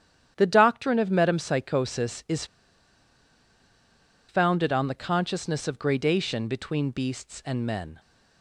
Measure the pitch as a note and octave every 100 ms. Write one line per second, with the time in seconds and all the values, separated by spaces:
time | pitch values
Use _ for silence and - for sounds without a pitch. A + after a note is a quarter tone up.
0 | _ _ _ - G3 G#3+ A3+ - C4+ A#3
1 | G3 F#3 E3+ F3 - C3+ - C#3 C3 -
2 | A#2+ - - D#3+ - _ _ _ _ _
3 | _ _ _ _ _ _ _ _ _ _
4 | _ _ _ F#3+ F3 F3+ E3 C3 C3+ C3
5 | - F3 F3+ F#3 - D3+ - C3 C#3+ C3+
6 | D3+ F#3 - A#2 A2+ C3 - D#3 C#3+ C3
7 | B2+ B2 - - - B2+ A#2 G#2+ E2 E2
8 | _ _ _ _